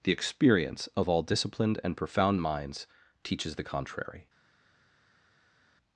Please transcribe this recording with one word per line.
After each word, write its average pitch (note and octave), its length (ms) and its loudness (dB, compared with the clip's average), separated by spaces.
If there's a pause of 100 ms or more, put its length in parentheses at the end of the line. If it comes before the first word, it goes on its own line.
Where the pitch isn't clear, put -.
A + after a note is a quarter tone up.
The F#2+ 80 2
experience - 760 2 (100)
of F#2+ 100 2
all E2+ 140 4
disciplined G#2+ 640 0
and F2+ 120 -2
profound G2 440 2
minds D2 460 -4 (360)
teaches E2 340 -6
the - 80 -6
contrary. - 600 -8 (1700)